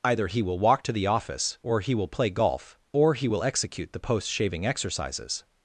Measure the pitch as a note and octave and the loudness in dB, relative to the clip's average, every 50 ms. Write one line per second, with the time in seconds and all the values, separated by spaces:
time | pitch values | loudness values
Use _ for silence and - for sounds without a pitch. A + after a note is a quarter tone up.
0 | - B2+ A#2+ A2+ G#2 F2+ G2 A#2+ G#2 F2+ F2+ F2+ G2+ A2+ C3 C3+ - - A#2 G#2+ | 2 2 2 2 0 0 0 0 0 0 0 4 6 6 4 4 2 -4 -2 0
1 | F#2 G2 G#2+ A2 - - C#2 - - - - _ - B2 A#2 A2 F#2 C3 B2+ G#2+ | 2 2 2 0 0 -4 -6 -4 -4 -4 -4 _ -2 0 0 0 2 0 0 0
2 | F#2+ E2+ - - B2+ G#2 F2+ G#2+ A2+ F2+ C2 - - - - _ _ _ - C#3+ | 0 -2 0 0 0 0 2 2 2 2 2 -2 -8 -16 -20 _ _ _ 2 4
3 | D3+ D#3+ D3+ A#2 C3+ A#2+ G#2+ F#2+ D#2+ C3+ - - - - - - E2 - - F#2 | 4 4 4 2 0 0 0 0 0 0 -2 -2 -4 -4 -6 -8 -10 -8 -8 -10
4 | - - A#2+ G#2 - - - - A2 G2 F2 D#2+ F2+ A#2 C3+ - - F#2 - - | -2 0 0 0 0 -4 -2 0 0 0 0 -2 -2 -2 -2 -2 -6 -6 -4 -4
5 | C#2+ C2 C2 - A1+ A#1 - - - _ _ _ | -6 -6 -6 -10 -8 -8 -10 -10 -10 _ _ _